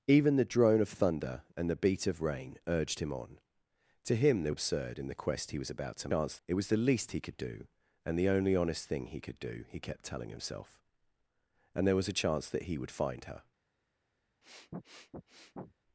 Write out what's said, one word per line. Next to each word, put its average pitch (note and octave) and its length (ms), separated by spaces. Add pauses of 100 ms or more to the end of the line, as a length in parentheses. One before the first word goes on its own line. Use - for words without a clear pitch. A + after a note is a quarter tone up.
Even C#3+ 280
the B2+ 100
drone A2 360
of G#2 80
thunder D2 540 (120)
and E2+ 140
the E2 60
beat F#2+ 320
of E2 160
rain C2 420
urged E2 340
him D2 140
on. B1+ 260 (640)
To B2 100
him A#2 260
there D2+ 120
absurd C#2 480
in C#2 80
the C2+ 80
quest - 380
he D2+ 60
was C2+ 120
about C2 280
to - 120
chance. D#2 260 (100)
It F2 80
was F#2+ 140
the A2 80
least A#2+ 340
he D#2+ 100
could - 160
do, A#1 300 (380)
and E2 120
the F2+ 120
only F#2+ 260
honest E2+ 320
thing C#2 220
he D2 120
could - 200
do, A#1 280
he - 120
kept - 240
telling A#1+ 260
himself. - 500 (960)
And F#2 120
there F#2+ 100
was F#2+ 120
a F#2+ 140
chance D#2 280
that - 140
he F2 140
would B1 140
find C2 320
her. - 220 (2500)